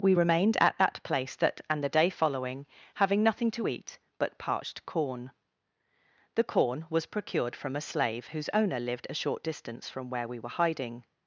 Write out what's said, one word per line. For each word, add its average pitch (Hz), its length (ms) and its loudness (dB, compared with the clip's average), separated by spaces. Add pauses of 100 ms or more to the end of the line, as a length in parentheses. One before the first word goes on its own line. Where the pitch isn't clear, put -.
We 190 140 6
remained 175 480 4
at - 180 0
that - 240 2
place 131 320 -4
that - 240 0 (100)
and 151 140 0
the 139 60 0
day 160 200 4
following, 135 580 -2 (280)
having 202 260 4
nothing 226 300 2
to 226 160 -4
eat - 320 -4 (220)
but - 180 0
parched - 480 -4
corn. 131 460 -4 (1040)
The 233 80 4
corn 151 440 2
was 160 200 0
procured 143 480 -2
from 135 200 -6
a 147 60 -2
slave 123 460 -2
whose 156 260 -6
owner 202 240 2
lived 120 320 -4
a 147 40 -6
short - 280 -2
distance - 480 -8
from 131 180 -8
where 120 200 -4
we 120 100 -6
were 120 120 -8
hiding. 127 540 -2 (240)